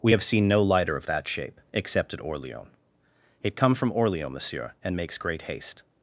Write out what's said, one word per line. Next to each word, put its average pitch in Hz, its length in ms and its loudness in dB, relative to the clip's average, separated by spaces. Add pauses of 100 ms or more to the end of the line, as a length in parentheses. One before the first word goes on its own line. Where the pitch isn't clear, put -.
"We 117 120 6
have 110 120 6
seen 104 240 4
no 104 160 6
lighter 90 340 2
of 65 100 -8
that 78 200 -4
shape, - 320 -8 (140)
except 98 400 -2
at - 80 -10
Orleans. 65 460 -10 (760)
It 104 140 -4
come 127 200 4
from 123 180 -2
Orleans, 90 380 0
monsieur, 65 420 -8 (100)
and 90 140 -2
makes 85 200 -6
great 82 260 -6
haste." - 400 -10 (200)